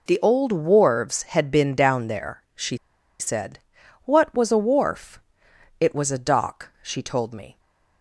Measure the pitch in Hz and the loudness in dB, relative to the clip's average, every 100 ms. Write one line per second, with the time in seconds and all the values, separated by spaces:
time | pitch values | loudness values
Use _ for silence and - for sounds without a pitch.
0 | - 180 202 254 277 180 156 208 170 117 | -2 0 2 2 0 -2 4 6 6 2
1 | 120 - - 160 143 151 143 135 135 131 | -4 -8 -2 -2 2 2 2 2 2 2
2 | 113 107 - - _ - - 123 _ _ | -4 -8 -10 -14 _ -12 -10 -10 _ _
3 | _ _ - 113 95 - _ _ - _ | _ _ -6 -6 -6 -14 _ _ -20 _
4 | - 302 311 240 226 220 208 285 156 170 | 2 2 2 0 2 2 2 0 0 -6
5 | - - _ _ _ _ _ _ 165 147 | -16 -20 _ _ _ _ _ _ -2 0
6 | 143 135 123 131 - - - _ - - | -4 -4 0 0 0 -10 -20 _ -10 -10
7 | - 127 113 113 - _ _ _ _ _ | -6 -6 -6 -12 -18 _ _ _ _ _